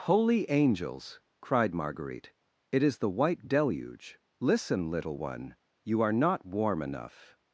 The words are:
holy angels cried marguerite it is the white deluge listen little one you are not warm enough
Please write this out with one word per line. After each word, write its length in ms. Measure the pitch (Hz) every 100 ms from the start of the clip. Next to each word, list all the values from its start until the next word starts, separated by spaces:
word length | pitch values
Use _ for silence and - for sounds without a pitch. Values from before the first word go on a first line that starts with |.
holy 440 | - 202 226 233 -
angels 680 | 143 143 92 76 64 - - _ _
cried 340 | - 131 107
marguerite 560 | 85 76 73 69 64 - _ _ _ _
it 100 | 135
is 160 | 143 123
the 120 | 110
white 380 | 92 151 180 107
deluge 680 | 139 147 73 60 60 - - _ _
listen 500 | 127 226 - 110 82
little 300 | 82 78 69
one 400 | 71 62 65 - _ _
you 160 | - 110
are 100 | 110
not 340 | 110 160 190
warm 380 | 90 98 107 85
enough 540 | 71 67 60 - - _ _